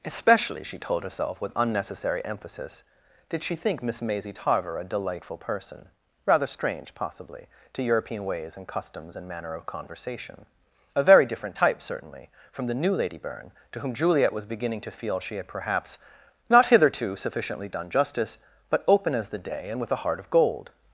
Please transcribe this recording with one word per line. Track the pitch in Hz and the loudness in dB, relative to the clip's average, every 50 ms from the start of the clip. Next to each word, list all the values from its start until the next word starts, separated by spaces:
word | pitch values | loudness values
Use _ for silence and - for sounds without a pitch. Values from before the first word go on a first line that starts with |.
| - | -8
Especially, | 170 - - - 226 233 214 - - - 73 76 | -6 -6 2 6 6 6 6 4 -4 -6 -8 -8
she | - - - | -10 -10 -10
told | - - 87 87 92 | -2 -2 -2 -2 -2
herself | 95 - - 85 - 92 - | -6 -4 -4 -4 -4 -4 -6
with | 104 98 - | -6 -4 0
unnecessary | - 120 117 110 101 95 - 98 - - 90 85 87 - | 0 0 2 2 0 -2 -2 -8 -4 -2 -2 -2 -2 -4
emphasis, | 104 107 101 - 73 - - 69 71 - - _ _ _ _ _ _ _ _ _ _ | -6 -8 -8 -10 -12 -10 -10 -10 -10 -12 -16 _ _ _ _ _ _ _ _ _ _
did | - 160 - | -6 -4 -2
she | - 175 | -4 -4
think | 156 - 220 170 127 123 | 0 0 0 0 0 -2
Miss | 120 113 - | -4 -2 -2
Maisie | 120 113 104 104 98 104 | -2 -2 -2 -2 -4 -6
Tarver | 98 - - 151 123 101 90 87 82 | -12 -4 0 2 2 2 0 -2 -6
a | 82 90 | -6 -4
delightful | 90 110 104 98 95 90 85 - - 82 | -2 -4 -2 -2 -2 -6 -6 -8 -10 -12
person; | - - - 107 98 - - - - - - _ _ _ _ _ _ _ | -10 -6 -6 -6 -6 -6 -12 -16 -18 -18 -20 _ _ _ _ _ _ _
rather | - 175 151 139 | 4 4 4 4
strange, | - - - - 127 90 76 67 - _ | -2 -4 -4 -2 -4 -2 -4 -10 -16 _
possibly, | - 101 80 - - 87 76 76 - - _ _ _ _ _ - | -6 -6 -6 -6 -12 -16 -16 -16 -16 -18 _ _ _ _ _ -6
to | - 127 | -4 0
European | 117 117 113 107 - 117 104 101 | 2 2 2 0 -2 -8 -6 -4
ways | 95 92 85 80 80 - | -4 -4 -4 -6 -8 -10
and | 98 95 | -12 -14
customs | - - 95 - - - 80 78 82 - | -6 -6 -6 -6 -6 -14 -14 -14 -10 -12
and | 92 90 | -12 -10
manner | 90 87 85 85 82 80 | -8 -10 -8 -8 -8 -8
of | 82 - | -8 -8
conversation, | - - 78 76 - 85 - - 123 123 - - - - - - _ _ _ _ _ _ _ _ _ _ | -10 -10 -10 -10 -12 -14 -10 -8 -8 -8 -8 -12 -14 -16 -18 -20 _ _ _ _ _ _ _ _ _ _
a | 139 139 | 2 8
very | 175 196 175 139 | 10 10 10 10
different | 117 117 - - 98 - | 4 -2 -6 -6 -10 0
type, | - 180 147 82 - | 2 2 2 2 0
certainly, | - - - - - 78 69 67 67 _ _ - - - | -6 -8 -8 -8 -8 -12 -16 -16 -18 _ _ -20 -20 -14
from | _ - 127 | _ -6 -4
the | 120 120 | -2 -2
new | 127 156 190 196 | 0 0 0 2
Lady | 139 101 87 82 | 0 0 -2 -4
Byrne | 78 73 73 64 53 - - _ - _ _ | -8 -10 -10 -10 -10 -14 -18 _ -20 _ _
to | - 120 | -10 -6
whom | 117 135 117 | -6 -6 -4
Juliet | 113 156 175 170 147 127 104 | 0 2 2 4 4 4 2
was | - 107 101 | 2 -2 -6
beginning | 104 113 104 120 117 113 107 | -6 -6 -4 -2 -4 -4 -4
to | - 110 | -6 -10
feel | - - - 107 95 92 | -10 -6 -4 -2 -2 -2
she | - - 107 | -4 -6 -8
had | 98 92 | -8 -8
perhaps | - - 98 90 107 101 87 - - - - - - - - _ _ _ _ _ _ | -6 -8 -8 -4 -2 -2 -2 -2 -4 -14 -14 -18 -20 -20 -20 _ _ _ _ _ _
not | 233 240 247 | 6 6 8
hitherto | - 247 202 160 139 - - 120 98 98 | 8 8 8 8 6 4 2 -4 -4 -4
sufficiently | - - 113 - 120 110 - - 76 101 98 | -4 -6 -4 -4 -4 -6 -4 -6 -6 -6 -6
done | - 90 85 90 | -6 -8 -8 0
justice | 92 131 143 - - 127 110 - - - _ _ _ _ _ _ | 2 2 2 2 0 -4 -4 -4 -6 -14 _ _ _ _ _ _
but | - - - - | -2 2 6 6
open | 202 196 - 165 139 | 4 6 4 0 -2
as | 117 104 - | -2 -2 -4
the | - 98 | -8 -8
day, | 87 - 76 73 82 98 | -6 -6 -6 -6 -6 -6
and | 113 127 | -6 -6
with | 120 - | -2 -2
a | 135 - | -2 -2
heart | - 90 82 85 | 0 -2 -2 -2
of | - _ | -4 _
gold. | - 165 160 110 78 58 50 - _ _ _ _ | 6 6 6 6 2 -4 -12 -16 _ _ _ _